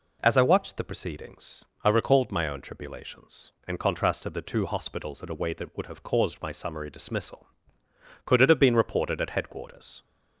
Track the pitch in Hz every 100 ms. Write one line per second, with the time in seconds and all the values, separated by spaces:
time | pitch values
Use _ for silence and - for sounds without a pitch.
0 | _ _ 120 123 131 190 - - - 98
1 | 92 78 73 - - - _ _ 107 110
2 | - 135 120 90 78 71 - - 71 67
3 | - - _ - - _ - 90 104 90
4 | 92 85 98 82 - 113 92 98 - 85
5 | 78 73 82 80 85 82 - - - 82
6 | - 120 98 - 80 78 87 78 76 -
7 | - 107 - - _ _ _ _ _ _
8 | - - - 123 160 143 131 120 - 92
9 | 78 80 82 - 85 - 62 - - -
10 | _ _ _ _